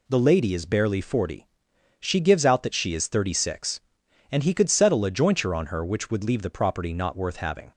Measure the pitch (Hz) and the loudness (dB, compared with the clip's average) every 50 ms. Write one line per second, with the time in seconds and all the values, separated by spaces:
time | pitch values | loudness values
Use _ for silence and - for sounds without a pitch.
0 | _ _ 131 127 123 139 175 196 131 98 90 87 80 85 107 104 107 107 98 98 | _ _ 0 2 4 6 4 4 4 0 -2 -4 -2 -2 0 0 2 2 0 -2
1 | 95 - - 123 95 82 71 53 _ _ _ _ _ _ _ _ _ _ _ _ | -4 -2 -2 -2 -2 -2 -6 -12 _ _ _ _ _ _ _ _ _ _ _ _
2 | - - - 190 160 185 202 170 139 135 127 127 - 120 - - - 95 82 80 | -6 -2 -2 2 4 4 4 6 6 4 4 4 0 -4 -4 -4 -4 -2 -2 -4
3 | 80 - - 110 98 95 82 - - 85 78 - - - - - _ _ _ _ | -4 -2 -2 -2 0 0 -2 -2 -2 -4 -6 -8 -8 -10 -10 -10 _ _ _ _
4 | _ _ _ _ _ _ - 143 135 175 185 - 208 156 - - 202 208 170 113 | _ _ _ _ _ _ -4 0 0 0 2 2 2 2 4 2 4 4 4 2
5 | 101 98 92 - 147 196 196 - - 95 87 80 80 - - 80 82 87 104 107 | 0 -2 0 2 2 2 2 0 0 -2 -2 -2 -4 -4 -4 -4 -2 -2 -4 -6
6 | - - 113 104 101 104 123 113 92 90 - - 110 95 - - 87 85 85 87 | -4 -4 -4 -4 -2 -2 -4 -2 -4 -8 -4 0 -2 0 0 -2 -6 -4 -4 -4
7 | 92 90 - 92 92 90 85 - 87 80 76 - 62 64 _ | -4 -4 -4 -4 -6 -6 -4 -6 -6 -6 -6 -8 -14 -18 _